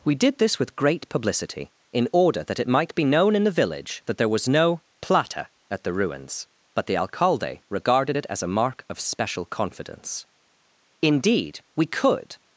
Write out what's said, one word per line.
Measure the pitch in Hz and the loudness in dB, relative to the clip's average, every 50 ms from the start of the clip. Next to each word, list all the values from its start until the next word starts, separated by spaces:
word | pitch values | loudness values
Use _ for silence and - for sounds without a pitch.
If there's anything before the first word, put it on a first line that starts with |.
| _ | _
We | 147 147 | 0 2
did | 135 247 277 269 - | 4 2 2 4 2
this | 220 220 - | 0 0 2
with | - 131 - _ | -2 -4 -4 _
great | - 135 143 165 - - _ | 2 2 2 2 0 -6 _
publicity, | - 139 110 107 92 - - - - 78 71 - _ _ _ _ - | -6 -2 -2 -2 -2 -2 -6 -6 -8 -12 -12 -12 _ _ _ _ 0
in | 123 120 - | 0 0 2
order | - 175 185 170 - 85 78 | 4 4 4 4 2 0 -4
that | - 104 - | -4 -4 -2
it | 120 | 0
might | 120 127 139 170 165 - | 2 2 0 0 0 -2
be | - 156 | 0 2
known | 135 143 160 185 214 214 | 4 4 4 4 4 4
in | 202 208 | 2 2
the | 214 175 165 | 2 2 2
village | 131 90 76 71 69 - - - _ | 0 0 -2 -8 -10 -12 -14 -10 _
that | - 107 | -6 -2
there | - 120 110 | 0 2 2
was | 110 107 - | 2 0 2
no" | 127 135 156 165 170 175 160 _ _ _ _ | 2 4 4 4 2 0 -2 _ _ _ _
plata" | - - 185 170 - - - 73 69 - _ _ _ _ | 0 2 2 2 2 0 -8 -10 -10 -12 _ _ _ _
at | 101 95 - | -10 -4 -4
the | 98 | -4
ruins, | 87 95 101 85 69 67 67 67 - - - _ _ _ _ _ _ | 0 0 -2 -2 -2 -8 -12 -12 -12 -14 -14 _ _ _ _ _ _
but | - - | -4 -2
the | - 98 | 0 -2
alcalde | 87 92 - - - 170 185 165 110 87 67 65 - _ | -2 -2 -4 -2 0 2 2 2 0 -2 -6 -8 -12 _
regarded | _ 101 95 - - 123 131 135 131 131 | _ -6 -2 2 2 2 2 2 0 -2
it | 143 143 - | -4 -4 -6
as | 95 - 92 | -6 -6 -4
a | 87 95 | -2 0
mark | 107 117 131 123 - - | 0 0 0 -4 -8 -14
of | - 85 - | -14 -12 -10
special | - - - - 113 101 - 92 87 | -8 -8 -4 -4 -4 -4 -4 -8 -8
confidence. | _ - - 107 87 - - - - - - - - - - - _ _ _ _ _ _ _ _ _ _ _ _ _ _ _ | _ -4 -4 -4 -6 -6 -12 -14 -14 -14 -14 -14 -12 -12 -12 -14 _ _ _ _ _ _ _ _ _ _ _ _ _ _ _
Indeed, | - 156 151 139 - 208 240 170 90 76 - - _ _ _ | 2 2 2 4 4 4 2 2 0 -4 -10 -16 _ _ _
we | 156 160 | -2 -2
could | 160 - - - 269 - - - _ - _ _ _ _ | -2 -2 2 2 2 2 2 -4 _ -20 _ _ _ _